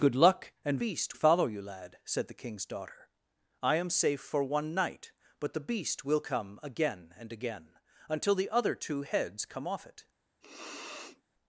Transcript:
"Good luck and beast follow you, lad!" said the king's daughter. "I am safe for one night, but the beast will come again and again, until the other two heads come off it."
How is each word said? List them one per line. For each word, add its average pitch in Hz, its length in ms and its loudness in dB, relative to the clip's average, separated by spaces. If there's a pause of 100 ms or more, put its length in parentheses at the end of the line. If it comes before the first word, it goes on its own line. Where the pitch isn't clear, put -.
"Good 135 140 6
luck 165 360 6 (140)
and 143 160 2
beast - 380 -4
follow 165 360 4
you, 104 160 -4
lad!" 95 420 -12
said 120 220 -2
the 110 100 -16
king's 110 300 -8
daughter. - 420 -10 (540)
"I 143 140 4
am 180 120 -2
safe 147 320 2
for 143 220 0
one 147 320 0
night, 156 360 -2 (280)
but - 160 -4
the 143 120 -4
beast 214 380 -4
will 147 160 4
come 107 400 -4
again 117 560 -4
and 113 160 -10
again, 110 460 -6 (280)
until 156 280 2
the 190 160 0
other 214 240 2
two 143 260 -4
heads 113 460 -2
come 135 200 -6
off 190 200 -6
it." - 180 -20 (1400)